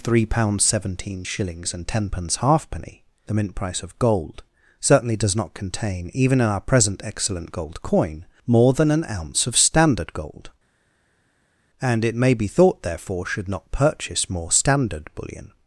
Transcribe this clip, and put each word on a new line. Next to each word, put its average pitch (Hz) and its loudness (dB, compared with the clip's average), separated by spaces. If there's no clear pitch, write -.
Three 117 4
pounds 104 0
seventeen 95 -4
shillings 87 -6
and 87 -10
tenpence 95 -4
halfpenny - -2
(the 104 -4
mint 104 -2
price 92 -6
of 87 -16
gold) 107 0
certainly 117 4
does 101 0
not 104 -4
contain, 92 -6
even 131 4
in 120 4
our 101 0
present 110 2
excellent 90 -6
gold 82 -10
coin, 87 -2
more 120 6
than 151 2
an 156 0
ounce 82 -4
of 120 -2
standard 147 2
gold, - -12
and 117 2
it 113 0
may 127 4
be 110 0
thought, 175 4
therefore, 87 -6
should 95 -6
not 98 -8
purchase - 0
more 85 -4
standard 113 0
bullion. - -14